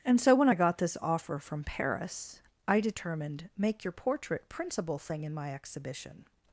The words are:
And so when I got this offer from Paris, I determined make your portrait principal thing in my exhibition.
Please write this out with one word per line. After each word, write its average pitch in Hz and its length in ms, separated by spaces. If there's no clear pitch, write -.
And 247 160
so 262 160
when 269 140
I 240 80
got 175 220
this 170 240
offer 160 380
from 147 240
Paris, - 760
I 202 140
determined 165 760
make 214 260
your 185 80
portrait - 580
principal 175 500
thing 151 240
in 151 100
my 147 200
exhibition. - 720